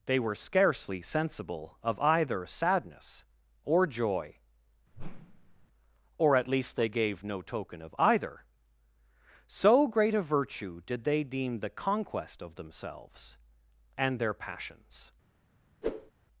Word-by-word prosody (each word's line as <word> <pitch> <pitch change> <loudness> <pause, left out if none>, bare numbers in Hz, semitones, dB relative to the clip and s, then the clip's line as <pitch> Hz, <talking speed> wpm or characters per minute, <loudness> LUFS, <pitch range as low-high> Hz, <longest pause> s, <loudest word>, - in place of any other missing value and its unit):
"They 130 0 +3
were 110 -4 -2
scarcely 135 - +2
sensible 155 - -5
of 115 -2 -1
either 150 - +2
sadness - - -2 0.4
or 175 +5 +4
joy, 115 - -3 1.8
or 150 -4 +6
at 125 0 +3
least 130 -1 -1
they 115 -1 +1
gave 105 -4 -1
no 100 -2 -5
token 90 -2 -8
of 80 - -15
either, - - +3 1.0
so 230 - +6
great 215 -3 +3
a 210 - +3
virtue 140 - -2
did 115 +7 -6
they 150 +1 +2
deem 130 -4 -4
the 105 - -5
conquest 205 +1 -4
of 85 -1 -13
themselves 80 0 -11 0.6
and 130 -2 0
their 110 -3 0
passions. - - -12
130 Hz, 115 wpm, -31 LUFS, 105-155 Hz, 1.8 s, or